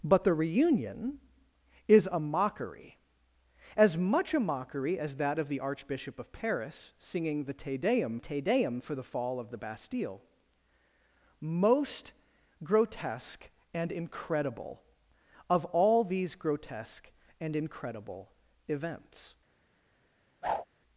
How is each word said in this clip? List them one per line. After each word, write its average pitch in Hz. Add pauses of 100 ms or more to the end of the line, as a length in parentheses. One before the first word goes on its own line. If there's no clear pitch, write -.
But 180
the 185
reunion 170 (680)
is 208
a 175
mockery 151 (800)
as 202
much 214
a 320
mockery 147
as 139
that 143
of 151
the 139
Archbishop 139
of -
Paris 156
singing 156
the 135
Te 139
Deum 147
Te 143
Deum 151
for 147
the 131
fall 123
of 110
the 120
Bastille 110 (1160)
most 196 (500)
grotesque 165 (240)
and 170
incredible 151 (680)
of 180
all 220
these 185
grotesque - (300)
and 160
incredible 110 (380)
events. - (1600)